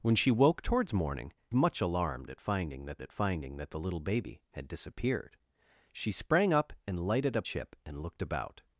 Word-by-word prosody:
When 115 0 +5
she 130 - +6
woke 140 +8 +6
towards 245 - +1
morning 70 -8 -2 0.2
much - - +3
alarmed 85 -8 -1
at - - -12
finding 80 -10 -3
that 75 - -10
at - - -12
finding 80 -10 -2
that 75 0 -9
the 80 - -6
little 85 0 -3
baby 105 +10 -3
had 65 - -11
disappeared. - - -1 0.6
She 105 - -2
sprang 170 - +4
up 150 0 +3
and 90 -3 -3
lighted 125 +10 +1
a - - +2
chip - - -6
and 75 -1 -10
looked 85 +1 -6
about. - - -5
90 Hz, 190 wpm, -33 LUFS, 75-115 Hz, 0.6 s, she